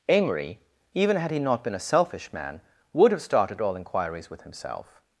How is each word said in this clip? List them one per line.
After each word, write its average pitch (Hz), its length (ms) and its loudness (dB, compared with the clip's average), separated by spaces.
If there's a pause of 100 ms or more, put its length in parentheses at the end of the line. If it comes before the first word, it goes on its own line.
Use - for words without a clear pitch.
Amory, 110 500 0 (360)
even 202 200 2
had 165 140 -2
he 156 80 -2
not 135 260 0
been 104 120 -4
a 92 40 -6
selfish - 540 0
man, 76 280 -10 (300)
would 202 200 6
have - 100 0
started 104 400 0
all 98 140 0
inquiries 87 560 -6
with 82 100 -14
himself. - 640 -14 (160)